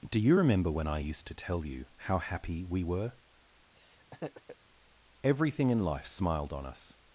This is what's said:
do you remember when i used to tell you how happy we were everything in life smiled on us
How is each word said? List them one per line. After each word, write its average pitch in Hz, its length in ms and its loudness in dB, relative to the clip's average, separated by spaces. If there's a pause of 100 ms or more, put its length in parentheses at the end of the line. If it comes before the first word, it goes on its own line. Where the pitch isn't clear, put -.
do 117 100 2
you 123 160 8
remember 107 380 6
when 78 160 0
i 76 120 0
used 76 300 -6
to - 60 -12
tell 87 300 -4
you 65 220 -8 (100)
how 95 220 -2
happy 87 480 -4
we 90 180 -2
were 92 300 -2 (2000)
everything 139 480 2
in 120 100 4
life 78 280 0
smiled 78 480 -2
on 67 140 -8
us - 280 -14 (200)